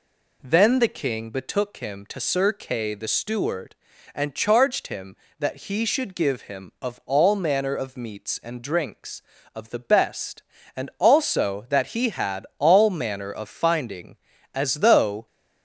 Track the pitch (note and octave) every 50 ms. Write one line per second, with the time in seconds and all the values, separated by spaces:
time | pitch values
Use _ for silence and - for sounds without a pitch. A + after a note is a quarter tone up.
0 | _ _ _ _ _ _ _ _ - B2+ D3 E3+ G3+ A3+ B3+ C4 A#3 - - -
1 | - B2+ A2+ A2 A2+ A2+ A2 C3 - - - G3+ G#3 - - - B2 G#2+ G2+ G2
2 | G2 _ - C3 - - - F3+ F#3+ G3+ G3+ _ - - B2+ A#2 A2 G#2+ G#2+ G2+
3 | A2 G#2+ - - - - A3 A3 E3 A#2+ G2 F#2 F#2+ - - _ _ _ _ _
4 | - - _ - D3 D3 - - - G#3 G#3+ A#3+ C4 C#4 A3+ - - - A2+ G2
5 | F#2+ G2 F#2+ _ _ _ _ _ D3 C#3 - - - - G3 G#3+ A3+ G#3+ - -
6 | C4 G3 F3+ - E3 C#3+ C3 A#2 - - G2+ F#2+ G2 - _ _ - B2+ A#2 _
7 | _ - C3+ C#3+ E3 G3 G#3 G3+ F3+ D#3 C#3 C3+ C3+ C3+ C#3 A2+ C3+ C3 _ B2+
8 | A#2+ A2+ G#2 G2 _ - - - - A#2 B2 A#2+ A#2+ C3+ D#3 E3+ D3+ A2 - _
9 | - - - - _ _ _ _ _ _ _ A2+ A2 - - A#2+ B2 _ G#3+ G3
10 | C#3+ G2+ - - - - - - _ _ _ _ - - _ C3 C3+ - _ _
11 | F3 A3 C4 D#4+ - - - D3+ A2 G2+ G2 G#2 A2 B2 C#3+ C#3 B2+ - - A3+
12 | B3 A3+ E3+ - G#2+ G2 F#2+ G2 G#2 - _ _ C#3+ D#3+ F3+ G3+ A3 G#3+ F#3 D#3
13 | B2+ A2 G#2 G2+ G2+ G2+ - - A2 - - - - E3 E3+ D#3+ C3+ G#2+ G2 F2+
14 | F2 - G#2 _ _ _ _ _ _ _ _ C3 D3 C3+ - D3 E3+ A#3 A3 D3
15 | A2+ G#2 G2+ G#2+ A#2 _ _ _ _ _ _ _